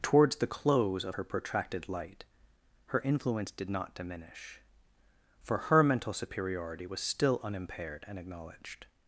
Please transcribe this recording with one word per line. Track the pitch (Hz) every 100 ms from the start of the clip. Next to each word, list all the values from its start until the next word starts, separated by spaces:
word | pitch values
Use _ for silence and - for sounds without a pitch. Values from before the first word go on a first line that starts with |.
Towards | - 147 147 -
the | 120
close | - 143 139 104 95
of | 95
her | 92
protracted | 92 95 - 104 - 92 -
light, | 90 82 - - _ - _ _ _ -
her | 127
influence | 135 143 127 110 98
did | - 95
not | 98 90
diminish; | - 90 87 80 - - - _ - _ _ _ _ _ _
for | - 110
her | - 160
mental | 147 123 -
superiority | 98 95 - 95 92 82 82
was | 90 95
still | - - 143 127
unimpaired | 107 101 90 - 80 73 -
and | 98
acknowledged. | 90 85 82 - - - - _